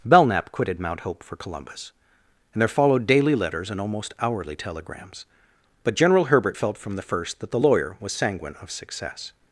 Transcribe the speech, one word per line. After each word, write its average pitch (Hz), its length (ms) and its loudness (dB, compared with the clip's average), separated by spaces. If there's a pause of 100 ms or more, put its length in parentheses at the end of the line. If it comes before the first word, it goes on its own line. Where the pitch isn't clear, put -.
Belknap 120 480 4
quitted 95 280 -4
Mount 85 220 -6
Hope - 220 -10
for - 120 -14
Columbus, - 560 -12 (600)
and 110 80 0
there 113 60 4
followed 135 380 4
daily 143 300 4
letters 90 340 -4
and 101 100 -6
almost 107 400 -6
hourly 95 360 -4
telegrams, - 720 -12 (580)
but 113 120 0
General 180 300 4
Herbert 127 320 4
felt 107 220 -2
from 101 180 -10
the 95 60 -6
first - 400 -6
that - 100 -10
the 117 80 0
lawyer 107 420 4
was 101 140 -10
sanguine 90 480 -4
of 95 80 -16
success. - 640 -12 (200)